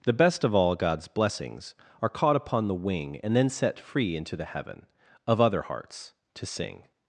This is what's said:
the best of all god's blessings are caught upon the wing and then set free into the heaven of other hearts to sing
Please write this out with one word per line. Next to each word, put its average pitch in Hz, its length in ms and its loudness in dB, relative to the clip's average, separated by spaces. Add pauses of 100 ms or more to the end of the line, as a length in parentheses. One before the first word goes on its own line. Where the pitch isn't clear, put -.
the 120 100 2
best 170 300 4
of 110 120 2
all 90 200 6
god's 80 320 0
blessings 73 680 -4 (260)
are 113 80 0
caught 147 260 2
upon 113 320 -2
the 98 60 0
wing 87 500 -4
and 107 120 0
then 131 140 4
set - 320 -2
free 95 380 -4
into 80 180 -6
the 80 100 -6
heaven - 420 -12 (400)
of 113 120 4
other 101 240 4
hearts - 500 -12 (200)
to - 120 -12
sing 92 380 -10 (260)